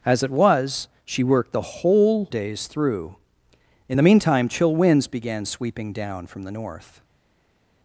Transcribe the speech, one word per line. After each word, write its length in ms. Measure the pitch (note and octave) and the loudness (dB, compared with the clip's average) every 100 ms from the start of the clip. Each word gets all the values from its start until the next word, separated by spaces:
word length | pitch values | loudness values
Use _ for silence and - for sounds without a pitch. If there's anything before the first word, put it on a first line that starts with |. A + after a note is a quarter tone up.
As 180 | A#2+ B2+ | 0 0
it 80 | C3+ | 0
was, 560 | C3+ G3+ D3 C3+ - - _ | 2 2 2 -2 -10 -14 _
she 180 | - - | -10 -4
worked 300 | B2+ C3 - | 2 2 0
the 80 | A#2 | -6
whole 680 | - - E3+ G#3 G#3 A3 G3 | -6 -2 2 4 4 2 -4
days 400 | A#2 G#2 G#2+ - | -6 -6 -8 -10
through. 480 | D3+ D3 G2+ D#2+ F#2+ _ _ _ _ _ _ - | -2 -2 -2 -8 -16 _ _ _ _ _ _ -2
In 80 | C3+ | 4
the 60 | |
meantime, 460 | E3 G#3+ E3+ C3+ A#2+ | 6 6 4 0 0
chill 280 | - E3+ D#3+ | 0 0 2
winds 320 | F3+ D3 B2 | 4 4 2
began 380 | B2+ A#2 A2 G2 | -8 -8 -8 -8
sweeping 460 | - A#2+ A2+ G#2+ | -8 -8 -8 -10
down 340 | G2+ G2+ F#2+ F2 | -8 -8 -10 -12
from 180 | G#2 | -14
the 80 | G2 | -12
north. 460 | A2 G#2+ D#2+ - _ _ _ _ _ _ _ _ _ | -12 -12 -14 -20 _ _ _ _ _ _ _ _ _